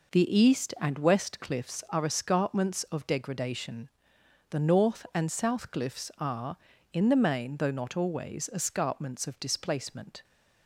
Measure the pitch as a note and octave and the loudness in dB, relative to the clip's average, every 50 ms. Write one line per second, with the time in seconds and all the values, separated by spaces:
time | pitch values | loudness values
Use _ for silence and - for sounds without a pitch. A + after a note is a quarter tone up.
0 | _ _ - F3+ F3 - F#3+ G3+ A3 B3+ C4 - - - - - - D3 C#3 C#3+ | _ _ 4 4 4 6 6 6 8 8 6 4 0 -8 -6 -4 -4 -4 -2 2
1 | D3 E3 F#3+ G3 - - - - - - C#3 B2 A#2+ - - - - - - D#3+ | 4 4 4 4 2 -6 -10 -12 -8 -6 -4 -6 -4 -8 -12 -12 -8 -4 -2 -2
2 | D3+ D3+ - - - - F#3 F3+ G3 - - G3 F#3+ F#3+ F3+ - - _ - D3+ | -2 0 -2 -4 0 2 2 2 2 0 0 0 0 0 -2 -6 -6 _ -8 -8
3 | - - D#3 C3 B2+ - C3+ B2+ B2+ B2+ B2+ - - - A#2 A#2 A#2 - _ _ | -2 -2 -2 -2 -2 -6 -6 -4 -4 -4 -4 -6 -8 -10 -10 -12 -12 -14 _ _
4 | _ _ _ _ _ _ _ _ _ _ - D3+ D3+ D#3 F3 F#3+ G#3 A3+ A3 - | _ _ _ _ _ _ _ _ _ _ -2 0 4 6 6 6 6 4 2 -4
5 | - - - F3 D#3+ D#3+ - - - A3+ B3 A3+ - - - D3+ B2 C3+ - - | -14 -4 -2 -2 -2 -2 -2 0 0 0 0 -2 -6 -8 -4 -4 -4 -4 -6 -8
6 | - - - - D#3 C#3 B2 A#2 A#2+ C#3 E3+ _ _ _ _ _ _ _ - E3 | -12 -12 -8 -4 -4 -4 -2 -4 -6 -8 -8 _ _ _ _ _ _ _ -2 2
7 | G3 A#3 C#4 C4+ A#3 E3 C3+ B2 A#2+ B2+ C#3+ C#3+ D#3 C#3 C3+ C3+ B2 B2+ - F3 | 4 4 6 6 4 4 2 0 -2 -6 -4 -2 -2 -2 0 -2 -6 -4 -2 -2
8 | F3 F3+ E3 - - - - - - - - F#3 - - _ G3 E3 C3 - _ | -2 -2 -2 -4 -6 -6 -8 -8 -8 -6 -6 -4 -4 -4 _ -2 -2 -2 -2 _
9 | D3+ C3 B2+ - - D3+ C3 _ - C3+ - - - - D#3 B2+ - - - A2+ | -6 -8 -8 -8 -8 -10 -8 _ -6 -6 -6 -4 -2 -4 -2 -2 -4 -8 -12 -12
10 | G#2 - - - _ _ _ _ _ _ _ _ _ | -14 -14 -18 -20 _ _ _ _ _ _ _ _ _